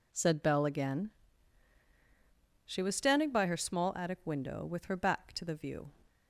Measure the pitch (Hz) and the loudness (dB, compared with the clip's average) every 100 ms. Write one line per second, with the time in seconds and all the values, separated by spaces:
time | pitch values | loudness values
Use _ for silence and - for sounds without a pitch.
0 | _ - 175 156 156 147 147 143 135 139 | _ 0 2 2 2 4 2 0 -2 -2
1 | 214 _ - _ _ _ _ _ _ _ | -6 _ -20 _ _ _ _ _ _ _
2 | _ _ _ _ _ _ - - 185 - | _ _ _ _ _ _ -8 -2 0 2
3 | 277 285 302 240 185 170 - 180 180 185 | 4 4 4 2 2 0 -2 0 0 -2
4 | 175 185 - 147 131 110 156 175 - 185 | -6 -6 -4 -4 -4 -6 -6 -6 -4 0
5 | 190 - - - 170 151 139 139 143 - | 0 0 -6 -10 -8 -6 -6 -8 -12 -18
6 | _ _ | _ _